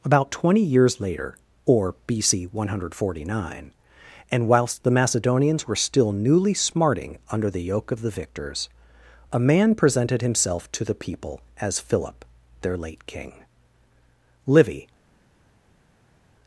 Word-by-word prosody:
About 140 Hz, -2 st, +3 dB
twenty 185 Hz, +6 st, +3 dB
years 130 Hz, -, +4 dB
later, 95 Hz, -4 st, -7 dB, 0.3 s
or 90 Hz, -2 st, +2 dB
B 115 Hz, -3 st, -2 dB
C 100 Hz, -3 st, +3 dB
one 105 Hz, +3 st, -6 dB
hundred 95 Hz, -4 st, -7 dB
forty 95 Hz, -1 st, -5 dB
nine, 105 Hz, -7 st, -8 dB, 0.6 s
and 120 Hz, -2 st, 0 dB
whilst 120 Hz, +1 st, +2 dB
the 125 Hz, -, +3 dB
Macedonians 130 Hz, +4 st, +2 dB
were -, -, -3 dB
still 120 Hz, -7 st, +2 dB
newly 160 Hz, -, +3 dB
smarting 165 Hz, -6 st, 0 dB
under 110 Hz, -1 st, -2 dB
the 90 Hz, -2 st, -7 dB
yoke 100 Hz, +7 st, -4 dB
of 125 Hz, -3 st, -4 dB
the 115 Hz, -1 st, -4 dB
victors, 80 Hz, -, -8 dB, 0.6 s
a 120 Hz, -, 0 dB
man 180 Hz, -, +5 dB
presented 125 Hz, -, +2 dB
himself 100 Hz, -8 st, 0 dB
to -, -, -4 dB
the -, -, -3 dB
people -, -, -11 dB, 0.2 s
as -, -, -2 dB
Philip, -, -, -4 dB, 0.3 s
their 90 Hz, -1 st, -4 dB
late 80 Hz, -2 st, -13 dB
king. -, -, -14 dB, 1.0 s
Livy -, -, +4 dB
120 Hz, 140 wpm, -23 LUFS, 100-135 Hz, 1.0 s, man